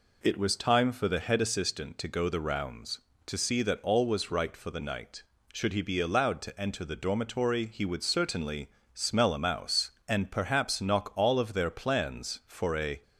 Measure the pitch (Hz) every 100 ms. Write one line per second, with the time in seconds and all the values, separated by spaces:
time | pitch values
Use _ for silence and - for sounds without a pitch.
0 | _ _ 120 101 98 - - 120 123 120
1 | 101 85 - 117 110 - 87 - 71 -
2 | 80 87 87 85 76 71 69 58 55 -
3 | _ _ - 98 - 120 107 90 92 110
4 | 123 104 - 85 80 - 87 82 73 62
5 | 57 - _ _ _ - 110 101 92 90
6 | 85 113 131 82 - - 101 - 82 69
7 | 92 104 113 - 123 120 113 - 98 85
8 | - 170 175 90 76 73 71 _ _ -
9 | - 110 117 73 87 69 50 - - _
10 | - 107 90 - 92 135 131 - 98 101
11 | - - 110 131 110 98 85 - 131 135
12 | 73 62 - - _ - 90 80 76 71
13 | _